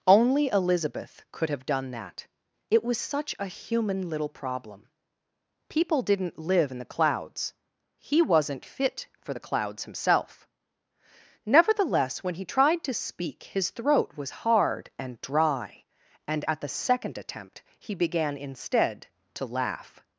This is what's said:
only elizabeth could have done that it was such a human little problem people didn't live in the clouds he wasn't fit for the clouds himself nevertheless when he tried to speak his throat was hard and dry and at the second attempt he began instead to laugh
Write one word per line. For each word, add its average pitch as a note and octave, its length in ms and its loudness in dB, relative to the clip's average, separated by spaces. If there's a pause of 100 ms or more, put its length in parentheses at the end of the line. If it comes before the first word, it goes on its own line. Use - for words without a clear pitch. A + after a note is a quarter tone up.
only B3 400 6
elizabeth F3 840 0
could D3+ 200 -2
have C3+ 140 -4
done C3+ 260 -2
that G#2+ 340 -10 (460)
it A3+ 120 4
was A#3+ 140 -2
such - 400 -6
a G3+ 80 -6
human F#3+ 640 -4
little D3+ 200 -2
problem B2+ 600 -8 (800)
people D4+ 320 0
didn't F#3 380 0
live D#3+ 340 2
in B2+ 60 -8
the B2 80 -8
clouds B2 680 -2 (440)
he D#4 240 0
wasn't D#3 420 2
fit - 440 -4 (120)
for C#3+ 140 -8
the C3+ 80 -4
clouds G#2+ 460 -4
himself - 600 0 (1000)
nevertheless B3+ 800 4
when F3+ 120 -2
he F3 100 -6
tried D#4 380 2
to C4 100 -4
speak - 520 -8
his - 260 -4
throat A3 460 0
was - 280 -10
hard D#3+ 540 2
and B2 240 -8
dry C#3 600 0 (420)
and D#3 180 -2
at D3+ 140 0
the C#3+ 100 -6
second A#3+ 480 -2
attempt - 460 -12 (160)
he - 160 -8
began D#3+ 420 -2
instead C3+ 720 -2 (280)
to C3+ 100 -6
laugh A#2 600 -6 (140)